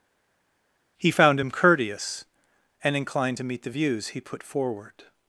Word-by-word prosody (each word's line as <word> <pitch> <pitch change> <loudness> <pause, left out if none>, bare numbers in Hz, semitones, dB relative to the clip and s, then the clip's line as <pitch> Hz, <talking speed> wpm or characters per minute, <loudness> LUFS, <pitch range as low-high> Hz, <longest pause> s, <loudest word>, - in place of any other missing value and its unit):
He 170 - +3
found 150 -4 +6
him 135 -2 -2
courteous 125 - +2 0.6
and 145 0 +1
inclined 135 -2 -2
to 130 - -8
meet 125 -1 -7
the 130 - -8
views 130 -5 -3
he 130 - -9
put - - -13
forward. 120 -7 -7
130 Hz, 150 wpm, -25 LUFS, 125-145 Hz, 0.6 s, found